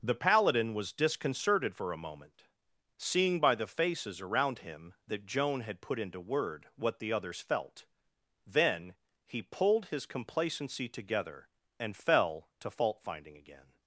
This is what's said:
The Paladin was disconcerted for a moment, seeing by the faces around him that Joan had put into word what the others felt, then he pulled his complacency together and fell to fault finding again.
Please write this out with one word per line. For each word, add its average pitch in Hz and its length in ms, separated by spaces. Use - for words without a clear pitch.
The 117 120
Paladin 156 580
was 104 200
disconcerted 151 800
for 92 200
a 82 40
moment, 76 480
seeing 180 420
by 135 160
the 107 100
faces 156 540
around 120 400
him 82 340
that 104 180
Joan 135 360
had 104 180
put 127 180
into 92 220
word 90 560
what 110 240
the 107 120
others 92 280
felt, - 440
then 95 480
he 117 180
pulled 208 440
his 143 200
complacency 139 840
together 90 600
and 107 160
fell 90 520
to 107 100
fault - 320
finding 76 340
again. 69 360